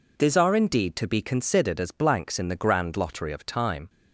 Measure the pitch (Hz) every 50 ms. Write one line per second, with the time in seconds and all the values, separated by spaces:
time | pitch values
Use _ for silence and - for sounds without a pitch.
0 | _ _ _ _ 143 147 139 185 170 185 202 220 220 190 - 120 98 87 - -
1 | 113 92 - 107 - - 131 127 - - - 190 147 101 82 85 90 87 - _
2 | 151 156 135 95 78 - - - 92 87 90 85 - 107 101 90 87 85 82 101
3 | 90 78 - - 85 78 76 - - - - 120 120 110 85 71 80 - _ _
4 | _ _